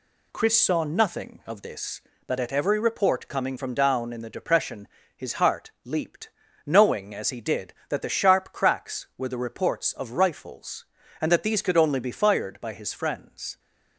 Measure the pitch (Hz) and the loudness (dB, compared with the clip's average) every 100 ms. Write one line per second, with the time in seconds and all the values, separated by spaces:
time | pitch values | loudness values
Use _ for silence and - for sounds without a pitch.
0 | _ _ _ - 226 - - 170 156 170 | _ _ _ -2 2 2 2 0 0 0
1 | 208 - 90 - - 110 90 78 - - | 0 -2 -10 -12 -12 -10 -10 -10 -10 -12
2 | _ _ - 127 123 139 165 214 226 226 | _ _ -6 -4 0 0 0 2 0 2
3 | 190 127 - 139 127 127 131 123 139 127 | 2 2 -2 -4 -2 -4 -4 2 2 2
4 | 120 117 113 110 - 165 - 110 101 _ | -2 -8 -10 -12 2 2 2 -12 -14 _
5 | _ _ 127 - 175 90 - _ 120 156 | _ _ -8 2 2 2 -10 _ -6 -4
6 | 123 _ - _ _ _ - 175 208 110 | -4 _ -20 _ _ _ 4 6 6 2
7 | 98 104 107 123 110 131 95 _ _ 143 | -4 -6 -6 -4 -2 -2 -4 _ _ -4
8 | 127 - 196 185 - - 190 110 - - | -2 2 4 4 0 0 2 2 -6 -12
9 | - - 131 120 123 - 185 110 - - | -12 -8 -4 -4 -6 0 -2 0 -6 -6
10 | 120 127 185 - - 65 - - - _ | -6 2 0 0 -14 -14 -14 -14 -16 _
11 | - - 160 170 214 220 - 165 156 135 | -20 -4 2 2 2 0 2 4 4 2
12 | 120 - 208 175 98 95 117 101 104 - | -4 0 2 2 -2 -8 -10 -8 -10 -6
13 | 160 110 - - - - _ _ _ | -4 -4 -12 -14 -14 -14 _ _ _